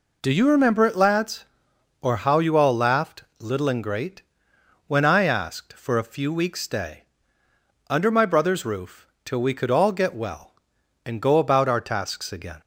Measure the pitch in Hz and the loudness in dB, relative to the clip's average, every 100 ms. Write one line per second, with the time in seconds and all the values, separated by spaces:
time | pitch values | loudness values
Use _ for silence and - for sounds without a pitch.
0 | _ _ 135 143 269 294 254 214 220 190 | _ _ -2 2 4 4 4 4 2 4
1 | 196 208 220 - - _ _ _ _ _ | 2 2 -2 -12 -18 _ _ _ _ _
2 | 131 107 139 151 165 156 143 117 120 135 | -4 0 2 2 4 4 4 4 2 0
3 | 160 - _ _ 107 135 143 123 104 104 | -2 -12 _ _ -6 -2 -2 -2 -4 -4
4 | 165 - _ _ _ _ _ _ _ 143 | -6 -12 _ _ _ _ _ _ _ 2
5 | 147 185 185 113 80 - _ - - 117 | 4 4 2 -2 -4 -12 _ -14 -2 -2
6 | 110 - 143 165 175 - - 113 82 76 | -2 -6 -6 -2 -4 -6 -6 -6 -6 -12
7 | _ _ _ _ _ _ _ _ _ 143 | _ _ _ _ _ _ _ _ _ -2
8 | 208 226 220 160 165 185 117 101 90 - | 0 0 2 2 2 -4 -4 -8 -10 -20
9 | _ _ - 123 131 131 123 131 202 196 | _ _ -6 -2 -2 -2 0 2 2 0
10 | 185 110 107 78 - _ _ _ _ _ | -4 -4 -10 -10 -18 _ _ _ _ _
11 | - 113 131 156 143 135 131 117 - 107 | -10 -4 2 2 4 2 2 -2 -2 -6
12 | 95 - - 92 87 80 | -6 -10 -12 -12 -12 -14